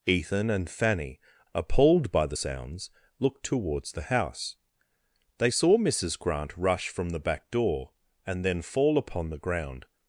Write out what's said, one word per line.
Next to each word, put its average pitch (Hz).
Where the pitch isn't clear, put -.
Ethan 98
and 95
Fanny, 85
appalled 139
by 78
the 69
sounds, 67
looked 131
towards 87
the -
house. 92
They 120
saw 175
Missus 147
Grant 76
rush 90
from 87
the 82
back 76
door, 85
and 92
then 90
fall 147
upon 87
the 78
ground. 73